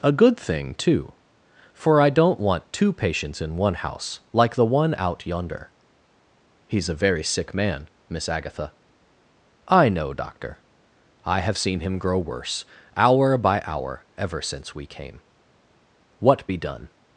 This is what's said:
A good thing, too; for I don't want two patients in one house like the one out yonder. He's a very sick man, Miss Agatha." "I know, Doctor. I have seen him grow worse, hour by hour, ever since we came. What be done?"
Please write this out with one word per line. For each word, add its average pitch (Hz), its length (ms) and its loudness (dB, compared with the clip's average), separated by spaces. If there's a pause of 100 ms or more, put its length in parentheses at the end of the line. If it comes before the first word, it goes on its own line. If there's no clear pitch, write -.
A 143 80 4
good 226 260 6
thing, - 360 -4
too; 107 400 0 (600)
for 151 280 4
I 143 80 6
don't 160 300 4
want 98 340 -2
two 208 180 2
patients 80 480 -4
in 80 160 -6
one 95 200 2
house - 460 -10 (120)
like 117 220 4
the 120 100 6
one 147 300 0
out 90 300 -4
yonder. 85 460 -6 (960)
He's 95 220 -2
a 85 60 -2
very 85 280 0
sick - 300 -4
man, 90 340 -4 (220)
Miss - 180 -8
Agatha." 76 460 -8 (920)
"I 175 220 6
know, 78 240 -2
Doctor. - 460 -10 (640)
I 92 180 0
have 92 160 -2
seen 92 240 -2
him 92 180 -4
grow 92 180 0
worse, 67 480 -6 (320)
hour 131 400 4
by 104 280 2
hour, 65 400 -8 (120)
ever 85 240 -6
since - 320 -10
we 71 140 -12
came. - 340 -16 (960)
What 127 320 2
be 95 100 -4
done?" 71 340 -8 (260)